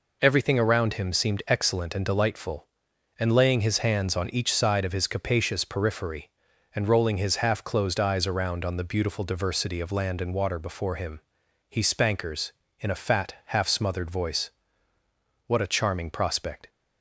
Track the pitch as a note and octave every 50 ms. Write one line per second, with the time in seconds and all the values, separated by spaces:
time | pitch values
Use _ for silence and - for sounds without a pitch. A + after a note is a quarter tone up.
0 | _ _ _ _ - C#3+ C3 C#3+ - - C#3 B2 A2+ A2 A#2 A#2 A#2 A2 - -
1 | G2 F#2 E2 - - A2 G2+ G2 - - B2 - - - - F2+ F2 E2 - G2
2 | F#2+ G2 G2 G2+ G#2 A2 G2 - - - D#2 D2 _ _ _ _ _ _ _ _
3 | _ _ _ - A#2 A#2 A2+ B2 C3 C3 C3 A#2 G#2 A2+ G#2 - - A#2 G#2+ G2+
4 | F#2+ F#2+ - F2+ F2+ - - B2 A#2+ - - - A#2+ G#2+ G#2 G2+ F#2+ F#2 F#2 G2
5 | - - - G#2+ - - B2 A#2 - - G#2+ F#2 - - - G2 G2+ A2 - -
6 | G2 E2+ D#2 D2+ - _ _ _ _ _ _ _ _ _ - G#2 G2+ G2+ A#2 A#2
7 | A#2 A2+ G#2 F2+ G2+ G2 - - - A#2 A2 - - - - A2 G2+ F#2+ F2+ -
8 | G#2 G2 G2 F#2+ F2 G2 F2+ F#2 F#2 F2+ F2 F2 E2+ F2 F2+ F2+ F2+ E2+ - G#2
9 | G#2 G#2 - - G2+ F2 F#2+ F2 G2 F#2 E2+ - - F2+ F2+ E2+ E2+ E2+ G2 G2
10 | F#2+ F#2+ F#2 F2 F#2 F2 F2+ F#2+ G2 F#2+ F2+ E2 D#2+ F2 - - G2+ F#2+ F2 E2
11 | F#2 D#2+ D#2 D#2 _ _ _ _ _ _ _ _ _ _ - A2+ G#2 - - -
12 | B2 A2 G#2 - - E2 D#2 - - - _ _ _ _ _ _ - G#2 F#2 -
13 | - - A#2 G2+ F#2 - - - _ - - G#2+ F#2+ - - - G#2+ G2 F2+ F2+
14 | F2 E2 F2 F#2 F2 E2 D#2 - - - _ _ _ _ _ _ _ _ _ _
15 | _ _ _ _ _ _ _ _ _ - A#2 A2+ G2+ - - - A2+ G2+ F#2 F2
16 | E2+ E2 - - G2 E2+ - - - E2+ D2+ - - - _ _ _ _ _ _